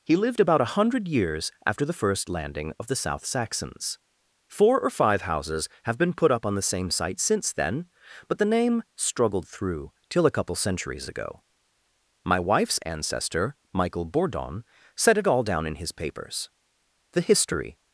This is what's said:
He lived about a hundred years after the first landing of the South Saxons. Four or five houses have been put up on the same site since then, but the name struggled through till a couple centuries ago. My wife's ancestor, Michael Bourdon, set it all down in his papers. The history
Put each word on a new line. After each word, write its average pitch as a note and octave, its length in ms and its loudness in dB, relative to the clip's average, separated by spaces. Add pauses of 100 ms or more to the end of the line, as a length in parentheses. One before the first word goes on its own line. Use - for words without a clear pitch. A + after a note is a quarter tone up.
He D#3 120 6
lived A3+ 260 2
about D#3+ 220 6
a A2+ 100 0
hundred A3+ 360 2
years F2 440 0 (140)
after G#2+ 180 0
the D#3+ 100 -2
first G2 360 0
landing D2+ 500 -4
of A#2 80 -10
the C3+ 80 -2
South - 300 -4
Saxons. - 720 -6 (500)
Four A#3+ 320 4
or C4+ 100 -2
five G#2 320 2
houses D#2 460 -4 (160)
have A#2 140 -4
been F3 160 0
put D#3 180 4
up A#2 140 0
on G2+ 80 0
the G2 80 0
same F#2 280 -2
site F2+ 300 -4
since - 320 0
then, G#2+ 340 -2 (420)
but - 100 -2
the G#3 80 2
name A#3 360 2 (140)
struggled G2+ 520 0
through D#2+ 440 -6 (160)
till F3 180 2
a C3+ 60 6
couple F2+ 240 -2
centuries C#2 520 -4
ago. - 340 -10 (840)
My F2+ 160 2
wife's A2 380 2
ancestor, E2 760 -4 (160)
Michael F2 340 -2
Bourdon, E2 580 -4 (320)
set A3 220 4
it G3 100 0
all B2+ 160 4
down E2 220 0
in D#2 100 -4
his D#2+ 160 -8
papers. - 580 -8 (640)
The F3 100 0
history E2+ 580 0 (140)